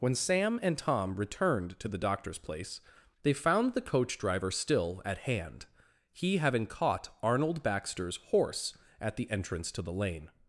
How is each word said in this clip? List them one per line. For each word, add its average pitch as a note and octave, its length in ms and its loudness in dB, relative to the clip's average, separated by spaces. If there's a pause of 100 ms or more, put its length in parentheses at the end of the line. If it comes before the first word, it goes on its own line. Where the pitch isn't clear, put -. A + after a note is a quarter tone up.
When B2+ 140 4
Sam G3 480 2
and F3 160 2
Tom F#2+ 360 2
returned G2+ 640 0
to A2 100 -4
the G2 80 -4
doctor's G2 400 -2
place - 420 -8 (440)
they C#3+ 100 4
found A3+ 400 2
the - 160 -2
coach - 280 2
driver F#2 320 0
still F#2 540 0
at - 140 -2
hand, F2 480 -4 (480)
he F#3+ 240 0
having B2+ 300 2
caught - 540 -2
Arnold C#3+ 400 2
Baxter's G2 540 -2 (160)
horse - 460 2 (240)
at G#2+ 160 -4
the A#2+ 120 -4
entrance F#2 420 -2
to G2 100 -6
the E2+ 100 -6
lane. F2+ 380 -4 (180)